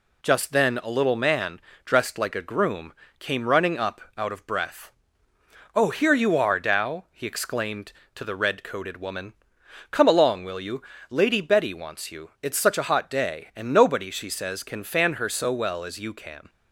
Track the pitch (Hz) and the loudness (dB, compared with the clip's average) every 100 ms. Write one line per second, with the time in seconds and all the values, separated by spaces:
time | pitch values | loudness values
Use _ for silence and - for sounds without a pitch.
0 | _ _ - 131 - 139 135 120 113 120 | _ _ 2 2 2 2 2 0 -2 0
1 | 135 117 139 147 92 85 - - - 127 | 2 2 0 0 -4 -8 -20 -20 2 2
2 | - - 104 95 85 120 196 90 80 _ | 2 -4 -4 -4 -4 0 0 -2 -10 _
3 | - _ - 131 117 147 175 151 110 - | -20 _ -4 -2 4 4 4 0 -2 -4
4 | - - 107 101 - 101 82 - - _ | -18 -6 -6 -6 -4 -4 -4 -8 -20 _
5 | _ _ _ _ _ - - 214 202 - | _ _ _ _ _ -20 -2 2 2 2
6 | 311 277 226 156 110 95 110 101 113 170 | 2 4 4 4 4 2 2 2 0 -6
7 | _ _ 113 - - 123 107 104 101 - | _ _ -8 -6 -4 -2 -2 -6 -12 -20
8 | _ - 110 95 104 98 - 101 92 90 | _ -10 -8 0 0 0 -8 -8 -8 -8
9 | 95 95 98 _ _ _ _ - - - | -8 -8 -10 _ _ _ _ -20 -8 4
10 | 277 170 143 95 92 95 95 123 - - | 6 8 6 4 -6 -8 -6 -8 -12 -20
11 | - 131 220 214 156 208 143 85 80 78 | -6 0 2 2 2 2 2 -8 -12 -12
12 | - 80 80 _ 143 - - - 143 147 | -12 -12 -16 _ -4 2 2 0 -2 -2
13 | - 135 110 78 - - 117 165 247 123 | -2 -4 -4 -6 -14 -12 0 4 6 4
14 | 95 - 95 - 95 95 - 110 101 165 | -4 -10 -8 -8 -6 -8 -10 -12 -4 -2
15 | 170 131 113 - 123 123 107 87 87 98 | 0 -2 -4 -2 -2 -2 -2 -4 -8 -8
16 | 107 107 - 76 - _ _ | -10 -10 -16 -16 -20 _ _